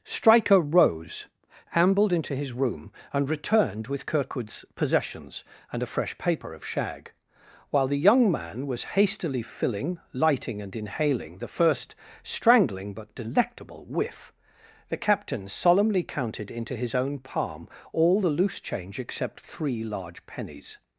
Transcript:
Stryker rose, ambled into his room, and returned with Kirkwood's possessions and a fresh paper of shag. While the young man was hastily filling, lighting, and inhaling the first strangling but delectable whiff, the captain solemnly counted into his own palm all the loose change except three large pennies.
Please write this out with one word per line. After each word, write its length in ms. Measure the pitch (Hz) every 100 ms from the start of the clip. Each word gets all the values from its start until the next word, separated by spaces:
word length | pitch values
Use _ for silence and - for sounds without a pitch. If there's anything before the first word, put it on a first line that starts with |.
Stryker 560 | - - 226 233 220 196
rose, 680 | 147 170 135 82 82 - - _ _ - _
ambled 360 | 175 185 196 208
into 240 | 170 156
his 180 | 135 139
room, 380 | 120 131 80 85 - -
and 160 | 143 139
returned 580 | 151 - 220 131 107 110
with 200 | 139 -
Kirkwood's 580 | 151 135 135 107 - -
possessions 680 | - 139 147 - 85 71 - - - _
and 120 | 120
a 80 | 120
fresh 260 | - 107 -
paper 380 | 175 165 85
of 100 | 80
shag. 460 | - - 107 71 - _ _ _ - - _
While 160 | 143
the 140 | 135 143
young 320 | 170 262 226
man 340 | 127 85 104
was 300 | 139 123 - -
hastily 440 | 202 - 165 131
filling, 560 | - - 143 104 143 180 _
lighting, 480 | 127 156 139 - 104
and 160 | 101
inhaling 600 | 110 104 - 151 123 80 90
the 100 | 113
first 480 | - 165 139 - - - -
strangling 720 | - - 226 247 139 95 101
but 180 | 101 107
delectable 720 | - 110 156 - - - 80
whiff, 480 | 80 151 - - - _ _ _ - _ _
the 100 | 160
captain 500 | - 202 - 110 95
solemnly 540 | - 175 180 214 196
counted 480 | - - 120 - 104
into 260 | 117 113
his 200 | 117 120
own 240 | 127 135 143
palm 500 | - 165 107 78 82 - -
all 280 | - 170 196
the 100 | 185
loose 320 | 147 196 -
change 380 | - 101 90 107
except 420 | 120 - 123 -
three 420 | - - 151 117
large 420 | 110 104 87 82 -
pennies. 520 | - 98 71 - - _